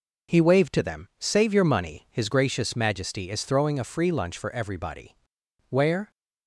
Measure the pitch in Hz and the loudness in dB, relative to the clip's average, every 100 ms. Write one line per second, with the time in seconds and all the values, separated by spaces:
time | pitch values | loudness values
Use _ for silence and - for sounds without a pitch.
0 | _ _ _ 170 160 190 165 - 87 78 | _ _ _ 4 6 6 4 0 -4 -10
1 | 90 _ - 208 226 202 175 110 85 73 | -16 _ -2 2 4 4 4 2 -2 -12
2 | _ - 107 131 135 - 117 123 110 98 | _ -6 0 2 0 -2 -4 -2 -2 -2
3 | 90 - 90 104 - 135 151 143 113 - | -6 -8 -8 -8 -2 0 0 -2 -6 -2
4 | 175 151 87 - 107 120 104 92 85 71 | -2 0 -4 -6 -8 -6 -6 -6 -8 -10
5 | - _ _ _ _ _ _ 127 151 175 | -18 _ _ _ _ _ _ 0 2 0
6 | 208 _ _ _ | -6 _ _ _